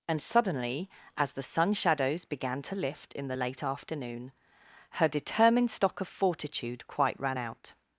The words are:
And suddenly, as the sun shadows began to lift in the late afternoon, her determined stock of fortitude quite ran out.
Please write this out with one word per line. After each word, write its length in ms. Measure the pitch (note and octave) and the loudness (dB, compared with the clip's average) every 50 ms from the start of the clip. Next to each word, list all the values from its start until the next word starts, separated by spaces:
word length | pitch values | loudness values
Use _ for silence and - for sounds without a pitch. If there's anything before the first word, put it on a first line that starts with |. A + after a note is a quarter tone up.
| _ | _
And 140 | - D#3+ D3+ | -2 -2 0
suddenly, 680 | - - - A#3 A3+ G#3 D#3 C3 B2 A#2+ B2 D3 F#3+ - - - - - _ | 0 4 2 2 2 4 -2 -2 -2 -2 -4 -6 -6 -8 -12 -20 -20 -14 _
as 180 | - D3 C#3 - | -2 -2 -2 -2
the 100 | C#3 C3 | -6 -6
sun 300 | - - E3 E3 G3 G#3 | -2 2 2 2 2 2
shadows 520 | - - F3+ D#3 C#3 C3+ C3 D3+ F3+ - | 2 4 2 4 4 2 0 0 -2 -4
began 360 | _ C#3+ C3 - B2+ B2 C#3+ C#3 | _ -6 -4 -2 -4 -2 -4 -4
to 120 | - F#3+ | -6 -4
lift 380 | G3 D#3+ C3+ - - - _ - | -2 -4 -4 -4 -8 -16 _ -8
in 140 | - C#3 | -6 -4
the 100 | C3 C3 | -4 -2
late 280 | B2+ C3 B2+ C3 - | -2 -2 -4 -4 -4
afternoon, 680 | D#3+ C3+ C3+ - - - E3 D3 B2+ A#2+ A#2+ A#2 B2 C3 _ _ _ _ _ _ _ - - - - _ | -4 -4 -4 -4 -6 -8 -6 -6 -4 -6 -6 -8 -10 -12 _ _ _ _ _ _ _ -20 -20 -20 -20 _
her 180 | - - E3+ | 0 2 2
determined 640 | D3+ - D3 - - - - A3+ A#3 A#3 B3 B3 A#3 | 2 2 0 -4 -2 4 6 6 6 8 6 2 0
stock 300 | - - G#3 F#3 - - | 2 2 0 0 0 -2
of 60 | F#3+ | -8
fortitude 800 | - - - G3 F#3 E3 - - D3 - - - A#2+ B2 B2 - | -8 0 2 2 2 2 0 -6 -6 -6 -6 -6 -6 -6 -8 -12
quite 320 | - - - C#3+ B2+ - - | -10 0 2 2 2 2 -2
ran 200 | C3+ C3+ C3 | -2 -2 -2
out. 380 | B2+ A#2+ A#2 A#2 _ - - - _ _ _ _ | -2 -6 -6 -10 _ -16 -20 -20 _ _ _ _